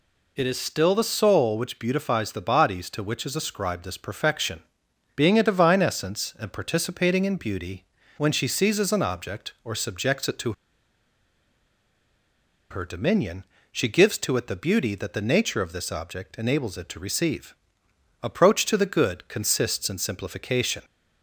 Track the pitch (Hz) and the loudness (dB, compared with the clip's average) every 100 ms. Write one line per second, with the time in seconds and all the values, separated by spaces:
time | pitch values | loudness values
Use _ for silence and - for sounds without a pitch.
0 | _ _ _ - 127 123 - - 165 202 | _ _ _ -4 -4 -2 -6 2 4 4
1 | 220 - 214 190 117 107 123 - 113 143 | 0 4 6 6 4 0 -4 -4 -2 -2
2 | - 117 107 - 90 131 143 90 - - | 0 0 -2 -6 0 4 4 0 -8 -8
3 | 98 117 143 143 - - 95 90 92 - | -6 -6 -6 -6 -8 -4 -4 -4 -8 -10
4 | - - 156 147 - 80 _ _ _ _ | -10 0 0 0 -6 -6 _ _ _ _
5 | _ - 156 220 226 185 165 190 160 - | _ 2 6 6 4 6 6 6 2 0
6 | 95 104 - - 107 - - 165 - 175 | -6 -6 -8 -8 -10 -8 -4 -2 -4 0
7 | 180 185 196 190 - 95 90 95 _ _ | 0 2 0 -2 -4 -4 -6 -10 _ _
8 | _ - 151 - 135 - 202 208 190 214 | _ -2 0 2 -2 2 2 2 0 0
9 | 107 87 - 101 - _ - 110 - 92 | 0 -2 -8 -10 -12 _ -8 -6 -6 -2
10 | 131 131 - - 120 104 _ _ _ _ | -2 0 -4 -4 -6 -6 _ _ _ _
11 | _ _ _ _ _ _ _ _ _ _ | _ _ _ _ _ _ _ _ _ _
12 | _ _ _ _ _ _ _ 98 87 87 | _ _ _ _ _ _ _ -10 -8 -2
13 | 131 208 98 90 - _ _ - 123 165 | 0 2 0 -6 -14 _ _ -4 0 6
14 | 208 - - 123 - 95 127 - 110 101 | 4 4 -2 -2 -2 -6 0 0 0 -4
15 | 107 110 104 175 226 117 87 87 - 87 | -6 -4 2 2 2 -2 -4 -6 -6 -8
16 | 82 90 95 - 113 151 117 90 87 - | -8 -12 -12 -6 -2 0 -2 -8 -12 -10
17 | 98 - 165 117 - _ _ _ _ _ | -6 -2 -2 -2 -10 _ _ _ _ _
18 | _ _ - - 180 220 - 208 196 - | _ _ -10 6 6 6 0 0 0 2
19 | 113 87 _ - 104 - 117 - - 95 | 2 0 _ -6 -2 0 0 -2 -4 -4
20 | - 95 95 - - 127 120 - _ _ | -6 -6 -8 -10 -2 0 0 -4 _ _
21 | _ _ | _ _